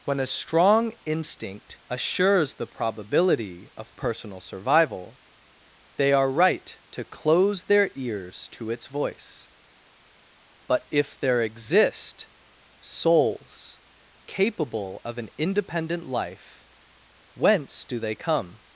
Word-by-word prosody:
When 140 -1 -2
a 135 - 0
strong 205 - +4
instinct 155 -10 -2
assures 175 +6 +2
the - - -7
probability 110 - -1
of 110 +1 -14
personal 110 -6 -6
survival, 95 - 0 0.8
they 140 0 +3
are 135 -1 +3
right 180 +6 +1
to - - -7
close 180 +5 +2
their 205 -1 +4
ears 105 -9 -6
to 115 -2 -9
its 115 0 -4
voice; 145 +2 -6 1.2
but - - 0
if 145 -1 0
there 125 -3 +2
exist 115 - +2 0.5
"souls" - - +1 0.5
capable 135 - -2
of 120 0 -8
an 115 -3 -8
independent 170 -1 -2
life, - - -7 0.7
whence 185 -10 +3
do 120 - -6
they 110 -1 -3
come? 140 - -3
140 Hz, 110 wpm, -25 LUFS, 115-170 Hz, 1.2 s, strong